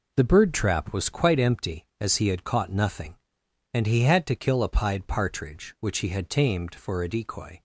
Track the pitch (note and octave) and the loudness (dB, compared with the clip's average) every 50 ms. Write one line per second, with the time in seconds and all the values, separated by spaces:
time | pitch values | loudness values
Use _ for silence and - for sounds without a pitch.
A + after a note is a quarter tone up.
0 | _ _ _ - C3 A#2 F3+ G3+ A3 F3+ D3 - - G2+ F2 D#2+ - - - G2 | _ _ _ 0 2 6 6 6 6 6 2 0 0 0 0 0 -2 -4 -6 -4
1 | - - - - - E3+ E3 C3+ B2 B2 B2 - - F2+ D#2+ D#2+ _ _ _ _ | -4 -4 -2 2 4 4 4 4 4 2 2 0 -4 -8 -8 -10 _ _ _ _
2 | G#2+ G2 - - A2 G2 F#2 F2 _ - - A#2 G2 - F#2+ G2 G#2+ G2+ - - | -2 -2 0 2 2 0 0 -2 _ -2 -2 -2 -2 0 0 0 0 0 -2 -6
3 | E2+ D#2 - _ _ _ _ _ _ _ _ _ _ _ - A#2+ A2 G#2+ A2+ A#2 | -12 -12 -12 _ _ _ _ _ _ _ _ _ _ _ -2 -2 0 2 2 4
4 | A#2+ C3+ E3+ F#3 D#3+ - C3+ - - C3+ C3 B2+ A2 G2 - - G#2 G2+ G2 G2 | 4 4 4 4 2 -2 -4 -2 0 0 0 0 0 2 0 0 0 0 -2 -4
5 | F#2 - - A2 G2+ F#2+ - - - D#2 D2+ D#2+ - - - _ - G#2 - - | -4 -4 -2 -2 -2 -2 -4 -8 -12 -12 -14 -16 -16 -18 -12 _ -6 -4 -4 -4
6 | - F#2 F2 G2 F2 - - C#3+ D3 C3 G2 F2 F2 - - - - - F#2+ F2+ | -4 -4 -4 -4 -6 -2 0 0 2 2 0 -2 -4 -8 -10 -12 -8 -6 -4 -4
7 | F2 F2 G#2 A2+ A2 - - - D#2+ D#2+ E2 - | -4 -2 -4 -6 -6 -6 -12 -12 -14 -14 -16 -20